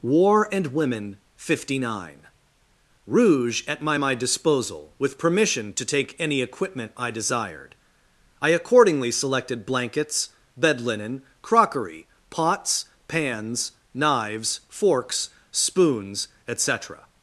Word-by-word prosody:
WAR 200 - +5
AND 190 -9 -2
WOMEN 115 -10 -3 0.2
fifty 140 -4 -2
nine 90 - -7 0.8
Rouge 120 - +3
at 150 0 -4
my 150 -1 +1
my 135 -2 +1
disposal, 125 - -1
with 140 0 -3
permission 170 - +2
to - - -3
take 140 -3 -1
any 150 -5 0
equipment 125 - -6
I 125 -1 -4
desired. 110 -2 -4 0.7
I 145 +2 +4
accordingly 170 - +5
selected 130 -2 -2
blankets, 150 +4 -1 0.3
bed 155 -5 +3
linen, 120 +2 -5 0.2
crockery, 210 - +2 0.2
pots, - - +1 0.2
pans, 120 -7 -2 0.2
knives, 110 -6 0
forks, - - 0 0.2
spoons, 105 - +1 0.2
et - - -3
cetera. - - -2
130 Hz, 110 wpm, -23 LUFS, 115-155 Hz, 0.8 s, WAR